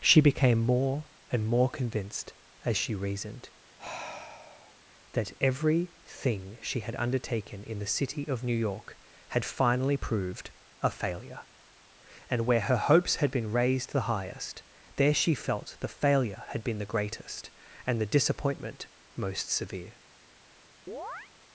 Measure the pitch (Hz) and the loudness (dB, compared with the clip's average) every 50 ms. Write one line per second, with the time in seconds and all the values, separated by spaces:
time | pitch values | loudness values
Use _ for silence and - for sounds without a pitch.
0 | - - - 156 139 147 - - 135 127 117 113 113 120 127 123 135 135 135 151 | 4 8 8 10 10 8 6 6 4 6 6 6 4 4 2 2 2 0 0 -2
1 | 151 - - - - - - 113 107 110 120 123 127 131 - - 127 113 107 107 | -6 -10 -18 -20 -6 -2 -2 0 2 2 4 4 4 2 2 -2 -4 -2 -2 -2
2 | 95 101 - - - - - - - - - - - 127 110 - - - 110 95 | -4 -4 -8 -10 -10 -10 -16 -20 -20 -20 -20 -4 -2 0 0 0 0 -2 -2 -2
3 | 98 98 101 101 - 104 110 123 - - - - - - - - - - - - | -2 -2 -2 -4 -6 -8 -10 -12 -14 -18 -20 -20 -20 -20 -20 -16 -12 -12 -10 -10
4 | - - - - - - - - - - - - - - - - - - - - | -10 -12 -12 -12 -14 -16 -16 -18 -20 -20 -20 -20 -20 -20 -20 -20 -20 -20 -20 -20
5 | - - - 117 107 - - - - 135 131 131 151 156 156 170 175 - - - | -20 -4 -2 -2 -2 -2 -4 0 0 0 0 2 2 2 2 2 0 -2 -10 -20
6 | - - - - - 135 110 98 95 95 107 - - - - 123 104 - 110 - | -20 -20 -16 -2 -2 -2 -2 0 -6 -10 -12 -10 -8 -4 -4 -4 -4 -4 -4 -4
7 | 120 123 127 127 - - 123 110 - - - 95 104 - 113 101 104 - - - | -2 -2 -2 -2 -2 -2 -4 -4 -4 -6 -12 -12 -8 -8 -6 -4 -4 -4 -2 -2
8 | 143 - - 147 143 151 131 113 123 120 120 113 113 104 95 107 - - - - | -2 -2 -2 -6 -4 -4 -4 -2 0 0 0 2 2 0 -2 -4 -8 -14 -18 -20
9 | - - - - - - - 123 - - - - 135 120 123 127 131 139 143 135 | -20 -20 -20 -20 -14 -2 -2 -2 -2 -2 -2 2 2 4 4 4 2 2 2 0
10 | - - 120 104 95 92 92 - - - - - - - - - - 117 - - | 0 0 0 0 0 -2 -4 -8 -12 -16 -18 -18 -20 -20 -10 -2 -2 -2 0 0
11 | - 98 87 87 120 127 127 - - - - - - - - - - - - - | -4 -4 -4 -6 -8 -12 -14 -14 -16 -18 -20 -20 -20 -20 -20 -20 -20 -20 -20 -20
12 | - - - - - - 127 113 117 120 120 113 101 104 127 107 - - 151 180 | -20 -20 -20 -20 -4 -2 0 0 4 4 4 4 4 2 2 2 6 6 6 6
13 | 175 - - - 151 135 - 123 113 107 107 120 123 131 131 131 - - - 139 | 6 2 0 0 0 0 0 -2 -2 0 0 2 2 2 2 0 -2 -2 -2 -2
14 | 104 127 113 98 95 92 - - - - - - - - - - - - - - | 0 0 -2 -2 -2 -6 -8 -10 -12 -12 -12 -14 -18 -20 -20 -20 -20 -12 0 2
15 | 135 143 151 - - 170 151 - - - 113 104 - - - - - - - - | 4 4 4 4 2 2 0 0 0 -2 -2 -2 -4 -10 -10 -8 -8 -8 -4 0
16 | - 143 143 139 127 107 98 - - - - 117 107 123 110 104 101 101 - 107 | 2 4 4 4 2 0 -4 -8 -10 -8 -8 -4 -2 -2 -2 -2 -4 -2 0 -2
17 | 104 104 - - - - - - - - - - - - - - - - 120 113 | 0 -2 -6 -10 -12 -12 -12 -12 -14 -16 -20 -20 -20 -20 -20 -8 -2 -2 0 0
18 | 110 104 - 139 - - 135 - - 139 139 - 120 113 110 - - - - - | 2 4 4 2 4 2 -2 0 0 -2 -2 -2 -6 -10 -10 -10 -16 -16 -16 -20
19 | - - - - 107 98 95 - - - - - 110 98 - 92 87 98 - - | -20 -12 -6 -4 -4 -2 -2 -4 -4 -4 -4 -4 -4 -6 -6 -8 -8 -10 -16 -20
20 | - - - - - - - - - - - - - - - - - - - 285 | -20 -20 -20 -20 -20 -20 -20 -20 -20 -20 -20 -20 -20 -20 -20 -18 -14 -12 -10 -10
21 | 349 440 587 740 906 - - - - - | -8 -10 -10 -12 -14 -18 -20 -20 -20 -20